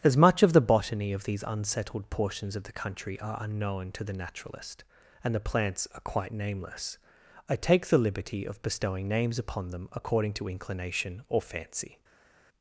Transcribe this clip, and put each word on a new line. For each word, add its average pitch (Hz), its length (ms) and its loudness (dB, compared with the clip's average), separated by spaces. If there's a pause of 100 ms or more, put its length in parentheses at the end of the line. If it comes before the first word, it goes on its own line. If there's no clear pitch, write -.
As 135 140 6
much 180 240 8
of 175 120 8
the 160 80 10
botany 104 520 2
of 98 120 -4
these 104 220 -2
unsettled 107 600 -4
portions 101 480 -4
of 98 80 -6
the - 80 -14
country 98 480 -8
are 110 220 -6
unknown 101 500 -4
to - 120 -8
the 104 100 -4
naturalist, - 680 -10 (400)
and 120 120 0
the 107 60 2
plants 104 540 0
are - 60 -12
quite 95 320 -4
nameless, 101 680 -6 (500)
I 139 80 2
take 180 300 4
the 156 120 6
liberty 101 460 0
of - 180 -8
bestowing 98 460 -2
names 117 320 0
upon 92 300 -6
them 90 200 -8
according 107 440 0
to 104 140 -6
inclination 92 800 -6
or 117 140 2
fancy. - 580 -10 (640)